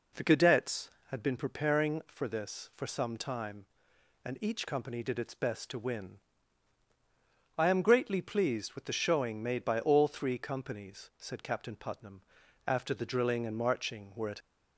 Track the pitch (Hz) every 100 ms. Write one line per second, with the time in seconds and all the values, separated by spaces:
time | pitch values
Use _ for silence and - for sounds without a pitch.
0 | _ - - 151 170 139 - - - _
1 | - 123 135 123 135 - 151 151 151 151
2 | - - 123 110 104 - - - 131 -
3 | 120 117 - 123 104 101 98 _ _ _
4 | _ _ - 135 214 233 - 135 120 120
5 | 117 120 117 - 123 110 - 120 117 113
6 | 95 101 _ _ _ _ _ _ _ _
7 | _ _ _ _ _ - 165 185 180 233
8 | - 190 - 208 175 113 - - - -
9 | - 160 123 107 117 123 120 113 - 147
10 | 147 - 139 123 - 135 131 107 98 95
11 | - _ - 117 - 117 - 110 131 -
12 | 104 98 _ - - _ - 127 - 107
13 | 120 127 123 120 117 110 120 123 - 110
14 | 98 101 107 104 _ _ _